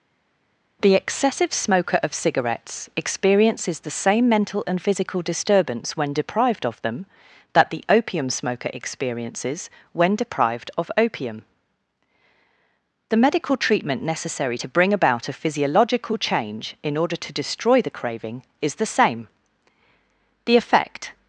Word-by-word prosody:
The 200 Hz, -2 st, +7 dB
excessive 275 Hz, -, +1 dB
smoker 185 Hz, -4 st, +2 dB
of -, -, -2 dB
cigarettes -, -, -3 dB
experiences 200 Hz, -4 st, +2 dB
the 155 Hz, -, -10 dB
same 215 Hz, +10 st, +3 dB
mental 205 Hz, -2 st, +1 dB
and 180 Hz, 0 st, -2 dB
physical 185 Hz, -1 st, -2 dB
disturbance 170 Hz, -, 0 dB
when 145 Hz, -2 st, -2 dB
deprived 215 Hz, -, 0 dB
of 115 Hz, -2 st, -6 dB
them 120 Hz, +12 st, -5 dB, 0.5 s
that -, -, +6 dB
the -, -, -7 dB
opium 180 Hz, -, +2 dB
smoker 125 Hz, -1 st, -3 dB
experiences 125 Hz, +3 st, -6 dB, 0.2 s
when 175 Hz, +4 st, +3 dB
deprived 120 Hz, -, -1 dB
of 170 Hz, 0 st, -3 dB
opium. 135 Hz, -, -1 dB, 1.7 s
The 220 Hz, -, +2 dB
medical 275 Hz, +2 st, +3 dB
treatment 190 Hz, -, 0 dB
necessary 155 Hz, -6 st, -3 dB
to -, -, -6 dB
bring 175 Hz, +9 st, +3 dB
about 135 Hz, -, +2 dB
a -, -, -5 dB
physiological 180 Hz, -, +1 dB
change 110 Hz, -, -3 dB
in 150 Hz, -1 st, -3 dB
order 170 Hz, +1 st, 0 dB
to -, -, -9 dB
destroy 235 Hz, -, +2 dB
the -, -, -8 dB
craving 115 Hz, +1 st, -8 dB, 0.2 s
is 150 Hz, -2 st, -2 dB
the 220 Hz, -1 st, -2 dB
same. 115 Hz, -2 st, +2 dB, 1.1 s
The 235 Hz, 0 st, +6 dB
effect 235 Hz, -, 0 dB
175 Hz, 130 wpm, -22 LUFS, 130-215 Hz, 1.7 s, The